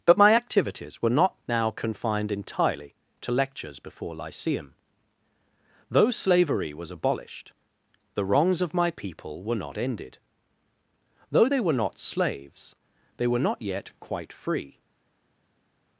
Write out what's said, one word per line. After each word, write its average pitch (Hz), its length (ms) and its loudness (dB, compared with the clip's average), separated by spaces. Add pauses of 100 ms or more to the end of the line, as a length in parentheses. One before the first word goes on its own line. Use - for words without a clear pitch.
But 180 140 8
my 208 180 8
activities 127 680 0
were 117 100 4
not 151 240 2 (140)
now 117 220 2
confined 107 600 -2
entirely 98 640 -2 (280)
to 127 100 -4
lectures 123 480 -4
before 82 340 -10
lyceum. 80 600 -6 (1160)
Though 170 200 4
slavery 143 640 0
was 80 160 -10
abolished, 90 600 -4 (640)
the 101 100 -2
wrongs 151 360 2
of 175 140 -4
my 175 160 0
people 85 520 -10
were 110 120 -2
not 78 240 -6
ended. 101 400 -6 (1120)
Though 190 180 6
they 269 140 0
were 175 120 2
not 117 260 0
slaves, 78 760 -6 (420)
they 120 100 0
were 120 120 2
not 190 220 0
yet 98 380 -4
quite 87 340 -8
free. 131 460 -6 (1200)